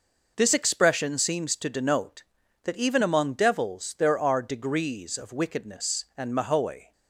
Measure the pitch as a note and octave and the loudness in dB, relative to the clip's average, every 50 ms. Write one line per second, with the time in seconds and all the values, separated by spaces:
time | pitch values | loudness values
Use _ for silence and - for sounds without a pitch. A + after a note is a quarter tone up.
0 | _ _ _ _ _ _ _ - A3+ A#3 - B3+ - - - _ F#3 E3 D3+ - | _ _ _ _ _ _ _ 2 4 4 4 2 2 -2 2 _ 6 6 6 4
1 | D3+ C#3+ D3 C3+ - - E3+ F3 E3 D3 - _ - D3 A#2+ C3+ B2+ C#3 D3 B2 | -4 -4 -2 -2 -2 -2 -2 -4 -2 -4 -4 _ -4 -6 -4 -2 2 2 2 2
2 | F#2+ - _ - _ _ _ _ _ _ _ _ _ - E3+ G3 A#3+ B3+ B3 C4+ | 0 -4 _ -20 _ _ _ _ _ _ _ _ _ -8 -4 -2 -2 2 2 2
3 | A3 F3+ D#3+ D#3 D3+ C#3+ B2+ - G3+ A#3 A3 D#3+ B2 G2+ F#2 F#2 - - - - | 2 4 2 2 2 0 0 2 2 2 4 2 -2 -4 -4 -10 -12 -12 -2 2
4 | E3 D3+ D3+ A#2+ D3+ C#3 C3 C3 B2 G#2+ C#3 A#2 B2 C3+ C#3 D#3+ E3 D3 B2 G#2 | 2 2 4 2 2 2 2 0 0 -4 -8 -6 -4 -2 -2 -2 -2 -2 -6 -8
5 | F2 E2 - - - - B2 C3 E3 D#3+ - C#3 - G#2 - - - - - - | -8 -10 -10 -10 -10 -10 -4 -4 -4 -2 -4 -10 -8 -8 -12 -8 -6 -4 -4 -6
6 | - _ _ - C3 A#2+ A#2+ C3 A#2 A2+ D3+ D#3 B2 F2 C2+ B1+ - _ _ _ | -8 _ _ -8 -6 -2 -2 -2 0 0 0 0 0 -2 -6 -10 -18 _ _ _
7 | _ | _